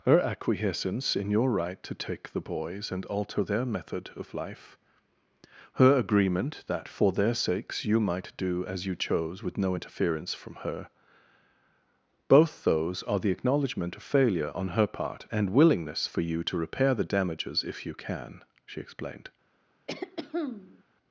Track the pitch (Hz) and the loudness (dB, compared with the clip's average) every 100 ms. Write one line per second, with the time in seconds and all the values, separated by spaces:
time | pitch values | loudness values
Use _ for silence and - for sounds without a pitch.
0 | - 165 131 101 - 95 104 87 92 107 | 6 6 4 -2 0 2 0 0 -2 -2
1 | - - 101 104 131 98 87 98 - - | -2 -2 2 4 4 2 0 -6 -10 -8
2 | - 87 - 92 82 82 80 98 - 95 | -6 -6 -6 -6 -4 -4 -4 -6 -6 -6
3 | 95 101 101 - 95 104 127 98 - 92 | -4 -4 -2 -2 0 0 -2 -4 -4 -8
4 | 92 - - 80 85 - - - _ _ | -8 -12 -8 -6 -8 -10 -20 -20 _ _
5 | _ _ _ _ - - - - 131 139 | _ _ _ _ -20 -20 -14 6 6 6
6 | 98 104 95 90 131 - - 85 - - | 4 4 4 2 -2 -8 -6 -6 -6 0
7 | 101 92 104 120 - 95 - - 107 110 | 2 4 0 0 -2 -2 -4 -6 0 2
8 | 101 90 - - 92 90 90 95 95 90 | 2 -2 -6 -4 -2 -2 -4 -4 -4 -4
9 | - 92 80 92 90 - 95 90 - - | 0 0 0 -4 -6 0 0 0 -6 -2
10 | 90 78 90 - - 82 80 82 95 _ | 0 0 -4 -10 -12 -8 -6 -6 -10 _
11 | _ _ _ _ _ _ _ _ _ _ | _ _ _ _ _ _ _ _ _ _
12 | _ _ _ 139 165 - - 80 82 92 | _ _ _ 8 8 0 0 2 0 -4
13 | - 104 101 90 123 143 139 - 87 - | -2 0 0 0 0 0 -2 -4 -6 -8
14 | - 139 127 87 73 - 95 92 107 - | 0 2 4 2 -2 -4 -2 2 0 0
15 | 71 - - 110 98 110 160 101 78 80 | -6 -6 -4 -2 2 6 6 6 -2 -6
16 | - - 82 82 85 87 82 - 135 117 | -4 -2 0 -2 -2 -2 -4 0 0 2
17 | 87 98 92 78 - - 85 - - 78 | 0 0 0 -4 -6 -6 -6 -8 -10 -10
18 | - 82 58 - - _ - - - - | -8 -8 -8 -14 -20 _ -14 -12 -12 -10
19 | 71 - - _ _ _ _ _ - - | -10 -10 -18 _ _ _ _ _ -14 -10
20 | 381 - - 339 277 208 185 - _ _ | -8 -10 -6 -6 -6 -8 -16 -20 _ _
21 | _ | _